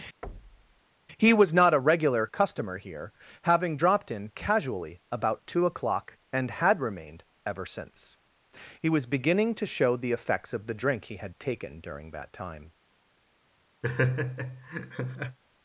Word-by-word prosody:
He 225 0 +8
was 205 -6 +6
not 180 -1 +8
a 150 - +6
regular 145 -6 +3
customer 110 - -1
here, 95 - -12 0.3
having 170 -2 +3
dropped 185 +7 +3
in 105 -2 -8
casually 210 - -2
about - - -2
two 175 0 +1
o'clock 175 - -2
and 130 -1 -1
had - - +3
remained 80 -6 -7 0.2
ever - - -5
since. - - -10 0.6
He 160 - 0
was 155 -5 +1
beginning 170 - +2
to 210 - -2
show 125 -9 +2
the 125 0 -3
effects 120 0 -2
of 110 -2 -6
the 115 - -5
drink 125 0 -1
he - - -12
had - - -13
taken 75 +4 -7
during 75 0 -13
that - - -13
time. 80 -3 -13
130 Hz, 135 wpm, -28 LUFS, 105-175 Hz, 0.6 s, He